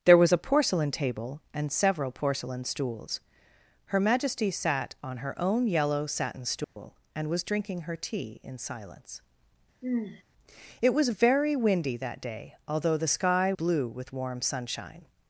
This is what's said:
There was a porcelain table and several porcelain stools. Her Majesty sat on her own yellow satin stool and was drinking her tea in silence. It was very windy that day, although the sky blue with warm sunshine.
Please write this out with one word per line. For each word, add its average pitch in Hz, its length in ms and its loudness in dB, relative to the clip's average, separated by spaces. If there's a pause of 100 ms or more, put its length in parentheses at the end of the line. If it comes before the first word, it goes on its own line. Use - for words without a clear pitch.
There 175 120 12
was 170 140 8
a 180 60 6
porcelain 175 520 2
table 127 520 -4 (120)
and 147 180 -4
several 165 400 0
porcelain 135 520 -4
stools. - 560 -6 (680)
Her 196 120 0
Majesty 226 500 0
sat 143 540 -4
on 131 140 -6
her 135 220 -6
own 220 280 2
yellow 147 400 2
satin 127 380 -4
stool - 500 -8 (200)
and 156 140 -4
was 170 140 -2
drinking 202 380 -4
her 165 140 -8
tea 123 480 -8
in 131 140 -10
silence. 107 640 -12 (1600)
It 240 100 6
was 262 180 4
very 269 460 4
windy 180 440 2
that 120 220 -8
day, 110 340 -8 (120)
although 156 300 0
the 151 120 -2
sky 185 440 2
blue 165 360 0
with 123 260 -10
warm 127 280 -4
sunshine. 120 640 -6 (240)